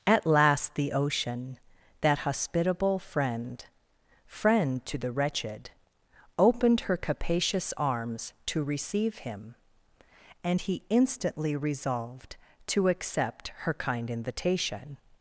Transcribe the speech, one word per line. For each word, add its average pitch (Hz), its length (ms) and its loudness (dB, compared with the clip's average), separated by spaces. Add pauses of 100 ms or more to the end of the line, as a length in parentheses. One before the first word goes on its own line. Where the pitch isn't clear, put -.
At 214 180 4
last 151 500 4
the 143 180 0
Ocean, 131 640 -2 (420)
that 143 180 4
hospitable 180 800 0
friend 123 640 -4 (640)
friend 160 600 2
to - 120 -6
the 127 160 -4
wretched, 120 600 -4 (680)
opened 233 440 6
her 185 140 0
capacious - 800 -2
arms 117 540 -2 (140)
to - 180 -2
receive 208 560 -2
him; 110 360 -10 (840)
and 180 200 0
he - 320 -2
instantly 175 680 2
resolved 131 800 -4 (300)
to 185 220 2
accept - 720 -4
her 160 120 -2
kind 120 380 -4
invitation. 127 880 -4 (220)